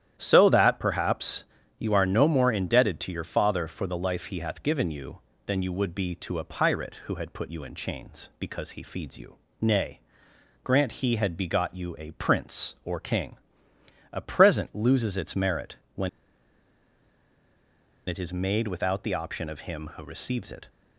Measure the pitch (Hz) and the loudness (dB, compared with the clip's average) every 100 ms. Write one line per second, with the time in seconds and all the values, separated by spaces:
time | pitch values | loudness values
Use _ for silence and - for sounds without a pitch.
0 | _ _ - 160 202 117 107 - 104 90 | _ _ 6 8 8 8 6 4 -2 0
1 | 85 - - - - _ _ _ 110 101 | 0 0 -2 -4 -8 _ _ _ 2 4
2 | 95 101 151 147 127 107 90 117 120 82 | 4 4 4 4 2 2 4 4 4 0
3 | - 82 80 117 104 92 80 - 92 87 | -6 -6 0 2 4 2 -4 -4 -4 0
4 | 92 92 - 90 82 - 143 156 90 73 | -2 -2 -4 -6 -6 -4 -2 0 -2 -2
5 | 67 - _ _ - 98 92 90 98 85 | -10 -12 _ _ -4 -2 -2 -2 -2 -2
6 | 92 87 - 85 80 - 160 98 69 - | -4 -4 -4 -6 -6 -2 0 0 -6 -12
7 | - 85 82 - 78 82 67 - - 71 | -8 -6 -8 -8 -8 -8 -10 -8 -8 -8
8 | 57 - - _ - - 78 - 73 95 | -12 -14 -16 _ -8 -6 -8 -10 -10 -8
9 | 73 65 53 - _ _ 113 104 73 - | -8 -10 -16 -18 _ _ 2 2 0 -10
10 | _ _ - _ _ _ - 131 131 - | _ _ -20 _ _ _ 2 2 2 0
11 | 127 113 101 85 90 98 87 92 87 - | 0 2 0 0 0 0 -2 -4 -8 -6
12 | 78 - - 104 - - - - - 85 | -10 -4 0 0 0 -6 -6 -8 -6 -6
13 | - 107 71 - _ _ _ _ _ _ | -2 -2 -2 -12 _ _ _ _ _ _
14 | _ - - - 196 131 - 107 117 135 | _ -10 -8 6 6 6 -2 0 4 4
15 | 113 92 80 98 95 80 - - _ - | 2 -2 -2 0 0 0 -6 -14 _ -4
16 | 92 _ _ _ _ _ _ _ _ _ | -4 _ _ _ _ _ _ _ _ _
17 | _ _ _ _ _ _ _ _ _ _ | _ _ _ _ _ _ _ _ _ _
18 | - 87 87 90 95 107 110 90 92 98 | -6 -4 -4 -2 0 0 0 -2 0 0
19 | 107 87 82 - 80 76 - 78 78 - | -2 -4 -4 -6 -6 -6 -8 -8 -8 -10
20 | 76 76 - 123 - - - _ _ | -10 -8 -4 -4 -6 -14 -16 _ _